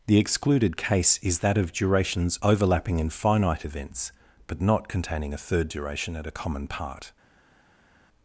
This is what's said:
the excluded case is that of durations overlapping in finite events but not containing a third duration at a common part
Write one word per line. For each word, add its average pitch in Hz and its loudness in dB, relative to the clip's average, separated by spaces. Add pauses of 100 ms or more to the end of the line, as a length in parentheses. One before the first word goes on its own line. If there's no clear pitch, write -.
the 104 8
excluded 110 2
case - 2
is 90 -2
that 101 2
of 92 0
durations 95 0
overlapping 95 2
in 80 0
finite 101 0
events 73 -10 (340)
but 76 -10
not 104 2
containing 78 -4
a 71 -10
third 85 0
duration 73 -8
at 76 -8
a 73 -10
common 71 -6
part - -10 (1120)